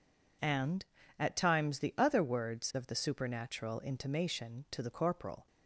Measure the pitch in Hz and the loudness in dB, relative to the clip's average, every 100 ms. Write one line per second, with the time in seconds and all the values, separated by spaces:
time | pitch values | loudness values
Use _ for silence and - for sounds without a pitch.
0 | _ _ _ _ 151 139 135 185 - - | _ _ _ _ 0 2 2 -2 -4 -18
1 | - - 151 - 180 160 151 143 151 - | -20 -2 0 4 4 4 2 0 -2 4
2 | 220 247 139 120 113 117 - 131 127 131 | 4 4 2 0 0 -4 -4 -4 -4 -2
3 | - 135 127 120 117 - 113 113 139 131 | -2 -2 -2 -4 -6 -6 -4 -4 -4 -4
4 | 135 147 175 - 113 120 143 - 120 - | -2 0 0 -2 -6 -10 -8 -6 -6 0
5 | 165 175 95 69 - _ | 0 0 -6 -8 -14 _